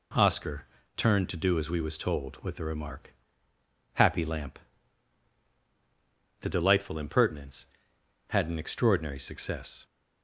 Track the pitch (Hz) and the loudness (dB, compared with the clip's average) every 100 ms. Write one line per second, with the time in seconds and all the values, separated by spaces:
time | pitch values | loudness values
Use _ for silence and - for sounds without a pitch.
0 | _ 127 101 - - 73 - _ _ - | _ 4 4 4 -6 -8 -12 _ _ 0
1 | 117 101 92 82 92 85 76 85 78 - | 4 4 2 0 2 2 0 -2 -2 -4
2 | - 82 67 - 95 82 80 78 73 67 | -2 -2 -4 -8 -8 -6 -6 -4 -6 -10
3 | - _ _ _ _ _ _ _ _ - | -16 _ _ _ _ _ _ _ _ 4
4 | 101 82 80 78 71 - _ _ _ _ | 4 4 -2 -2 -6 -12 _ _ _ _
5 | _ _ _ _ _ _ _ _ _ _ | _ _ _ _ _ _ _ _ _ _
6 | _ _ _ _ 90 87 87 101 - 80 | _ _ _ _ -2 2 4 4 2 -6
7 | 73 - 117 76 69 - - _ _ _ | 0 2 2 0 -12 -14 -16 _ _ _
8 | _ _ _ 104 82 82 - - 117 92 | _ _ _ 0 0 -4 -6 0 2 2
9 | 76 69 - 80 - 73 65 - - _ | 0 -6 -8 -8 -6 -8 -8 -14 -16 _
10 | _ _ | _ _